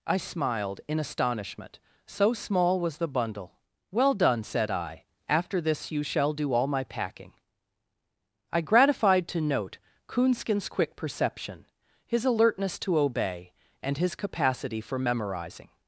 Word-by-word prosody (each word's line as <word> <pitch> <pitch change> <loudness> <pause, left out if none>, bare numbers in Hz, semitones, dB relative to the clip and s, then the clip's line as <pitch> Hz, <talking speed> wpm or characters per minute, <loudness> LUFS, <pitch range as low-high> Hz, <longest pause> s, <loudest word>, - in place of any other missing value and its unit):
I - - +3
smiled 115 - -3
in 155 +1 -1
astonishment, 125 -8 -4 0.3
so 205 +4 +2
small 185 -4 +1
was 170 -4 -2
the 170 - -1
bundle. 115 - -4 0.3
"Well 260 +7 +4
done," 125 - +3
said - - -1
I, - - -5 0.2
"after 175 +4 +1
this 155 0 -2
you 150 -1 -1
shall 145 0 +1
do 145 -3 -2
all 120 +3 +3
my 135 -2 0
packing." 125 - -8 1.2
I 170 - +2
gratified 205 - +5
to 170 - -2
note 140 -11 -2 0.3
Coonskin's 240 -5 +1
quick - - -1
perception, - - -4 0.4
his 235 +1 0
alertness 225 -6 +3
to 175 -5 +1
obey, 95 -11 -1 0.3
and 140 +2 -2
his 180 0 0
capacity 130 - -1
for 130 +4 -5
memorizing. 105 -9 -3
155 Hz, 140 wpm, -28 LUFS, 120-190 Hz, 1.2 s, gratified